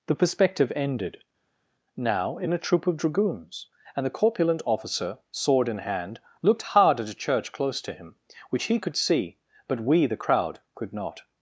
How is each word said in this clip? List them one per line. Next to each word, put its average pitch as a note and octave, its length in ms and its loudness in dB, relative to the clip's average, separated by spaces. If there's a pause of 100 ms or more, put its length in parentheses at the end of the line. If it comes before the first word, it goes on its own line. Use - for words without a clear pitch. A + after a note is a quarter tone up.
The D#3 80 2
perspective F3+ 600 2
ended, C3 420 -2 (760)
now, A2+ 420 -2
in F3+ 140 -2
a F3 60 0
troop E3+ 280 0
of E3+ 120 0
dragoons. D#3+ 720 -2 (280)
And C3+ 100 -4
the C3 100 -4
corpulent E3+ 500 2
officer, G#2+ 540 -4 (120)
sword B2+ 380 2
in G#2+ 100 -4
hand, G2 400 -6 (220)
looked A3+ 320 0
hard E3+ 260 6
at G#2+ 100 -6
a G#2 60 -10
church B2 360 -2
close C#3 320 -2
to F#2+ 100 -8
him, D#2+ 220 -16 (340)
which - 160 -2
he A3+ 140 0
could - 180 -4
see, A2+ 400 0 (300)
but B2 120 -2
we, C#3+ 260 4
the A2+ 120 -2
crowd, F2+ 420 0 (160)
could G#2 180 -8
not. G2 300 -8 (200)